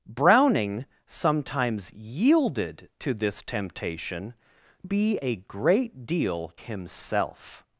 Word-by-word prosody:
Browning 135 - +5 0.2
sometimes 130 - -1
yielded 160 - +1
to 130 - -1
this 105 -2 -3
temptation 95 +1 -5 0.5
be 205 +3 +1
a 125 -4 -2
great 130 - 0
deal 85 - -2
himself. 100 -7 -5
120 Hz, 85 wpm, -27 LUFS, -, 0.5 s, Browning